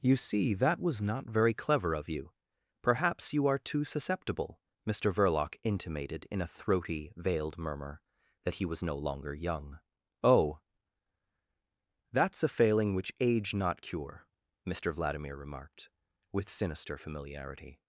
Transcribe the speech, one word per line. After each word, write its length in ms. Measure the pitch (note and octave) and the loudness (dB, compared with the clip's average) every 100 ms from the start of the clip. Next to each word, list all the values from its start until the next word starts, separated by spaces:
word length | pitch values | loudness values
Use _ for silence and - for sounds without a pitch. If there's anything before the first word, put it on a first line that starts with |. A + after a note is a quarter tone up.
"You 140 | C3 | 4
see, 400 | C3+ - G#3 D#3 | 4 2 2 2
that 240 | F#2+ C3+ F3+ | 2 2 2
was 200 | E3+ A2 | -2 0
not 300 | G#2 A#2+ - | -2 -2 0
very 240 | A2 A2+ | 4 4
clever 400 | A2+ - D3 F2+ | 4 0 2 2
of 160 | D#2 D2+ | -2 -2
you. 220 | D2+ - _ _ _ _ _ | -6 -6 _ _ _ _ _
Perhaps 520 | - A#2+ F3 - - | 0 2 0 -2 -2
you 120 | D3 | 2
are 140 | C#3 C3+ | 2 2
too 240 | - D3 | 0 -2
susceptible." 760 | D3+ D3+ - F#3 - E2 - - _ _ | -2 -4 -2 -2 -2 -4 -4 -8 _ _
Mister 280 | - G#2+ G#2+ | -4 0 2
Verloc 460 | F#2+ G2 D#2 D2 - | 4 4 4 0 -2
intimated 640 | A2+ G2+ F2+ D2+ C#2+ D#2 - | -2 -2 -2 -6 -6 -8 -6
in 100 | F#2+ | -4
a 60 | F2 | -4
throaty, 680 | - - F#2+ F2 D#2 D2+ | -6 0 2 2 -6 -6
veiled 440 | - F#2 E2 D#2 D2+ | -4 0 0 -2 -4
murmur 420 | D#2+ C#2+ C#2+ D2+ _ _ _ _ | -4 -4 -8 -12 _ _ _ _
that 120 | - | -6
he 100 | - | -2
was 160 | F2 E2 | -4 -2
no 160 | F2 C#2+ | -2 -2
longer 380 | D2 C#2 C#2+ | -2 -4 -6
young. 440 | D2 E2+ D#2 C#2+ C#2+ _ _ _ _ | -4 -4 -4 -6 -16 _ _ _ _
"Oh! 380 | A#2+ A#2+ D2+ D#2 _ _ _ _ _ _ _ _ _ _ _ _ _ _ _ | 6 6 4 -2 _ _ _ _ _ _ _ _ _ _ _ _ _ _ _
That's 320 | B2 F3+ - | 0 2 2
a 60 | D3+ | -2
failing 460 | - A2+ G#2+ G#2+ | 4 4 6 2
which 180 | F#2+ - - | 0 -4 -2
age 340 | B2 A#2 G2 | 2 2 0
not 300 | G2+ F#2 E2+ | 0 0 -2
cure," 440 | - E2 D2+ D#2 _ _ _ _ | -6 -6 -8 -12 _ _ _ _
Mister 260 | - F2 F2 | -6 -2 -2
Vladimir 420 | D#2 D#2 D2 C#2+ C#2 | 0 -2 -2 -8 -10
remarked, 540 | C#2+ C#2 C2+ - - _ _ _ _ | -10 -12 -14 -20 -20 _ _ _ _
with 160 | G2 F#2+ | -4 -4
sinister 480 | - F#2+ D2 - C#2+ | -2 -2 -4 -8 -10
familiarity. 840 | - D2+ C#2+ C#2+ C#2 C#2 C#2 C#2 | -8 -10 -10 -10 -12 -12 -16 -20